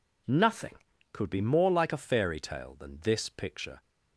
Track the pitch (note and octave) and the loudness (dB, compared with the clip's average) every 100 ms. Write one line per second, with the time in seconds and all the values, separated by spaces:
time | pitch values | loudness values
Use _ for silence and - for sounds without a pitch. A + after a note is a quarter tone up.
0 | _ _ - C#3+ E3+ - - - _ _ | _ _ 0 4 4 2 -12 -14 _ _
1 | _ - G#2 G2 G#2+ D#3 F#3 F3 E3 D3+ | _ -6 -2 0 2 4 4 2 0 -4
2 | - A#2+ F#2 D#2+ - D2 B1+ C#2 C#2+ C#2+ | 0 2 2 -2 -6 -10 -10 -14 -14 -4
3 | F#2 F2+ - - G2 - - C2+ _ _ | 0 0 -2 -8 -10 -8 -12 -14 _ _
4 | _ | _